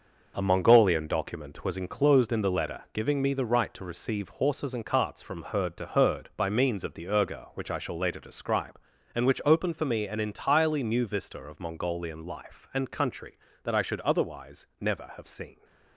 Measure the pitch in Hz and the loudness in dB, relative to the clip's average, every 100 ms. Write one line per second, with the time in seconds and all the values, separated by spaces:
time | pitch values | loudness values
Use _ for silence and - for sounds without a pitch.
0 | _ _ _ - 98 95 92 120 101 82 | _ _ _ -2 2 4 10 8 8 2
1 | 78 82 - 78 71 - 98 90 92 - | 0 -2 -2 -8 -10 -6 -4 -2 -6 0
2 | 147 139 117 113 98 90 76 67 - - | 6 6 4 2 2 0 -2 -6 -8 -4
3 | 120 143 139 135 117 120 104 - 92 85 | -2 0 0 0 2 2 0 -4 -8 -6
4 | - 107 95 - 139 139 139 117 107 135 | -4 -4 -4 -2 -2 0 -4 -6 -2 0
5 | 87 - - 90 - 104 90 - 87 139 | 0 -6 -10 -8 -4 -2 -2 -6 -2 4
6 | 120 73 - - 98 110 135 104 82 82 | 4 2 -8 -4 0 2 2 0 -4 -6
7 | 87 104 95 71 60 - - 82 - 85 | 0 2 2 -4 -10 -10 -4 -4 -4 -2
8 | 90 80 - - - 107 - - _ _ | -2 -4 -12 -10 -2 -2 -2 -16 _ _
9 | _ 120 123 131 143 160 175 160 147 113 | _ 0 0 2 4 4 2 -4 -2 0
10 | 101 107 107 - - 151 160 151 113 120 | -2 -2 -4 -4 0 2 2 0 0 0
11 | 110 101 - 73 69 80 87 82 87 85 | 0 -2 -4 -10 -12 -8 -8 -2 -2 -2
12 | 85 78 82 78 - - - 135 131 - | -4 -6 -8 -10 -12 -20 -6 -4 -4 -2
13 | 139 - - _ _ _ - 110 98 101 | -2 -2 -16 _ _ _ 0 0 0 0
14 | 123 165 101 73 67 - - _ 104 98 | 2 2 0 -4 -12 -14 -16 _ -2 -2
15 | 67 - - - 69 - - _ _ | -4 -12 -12 -10 -12 -14 -20 _ _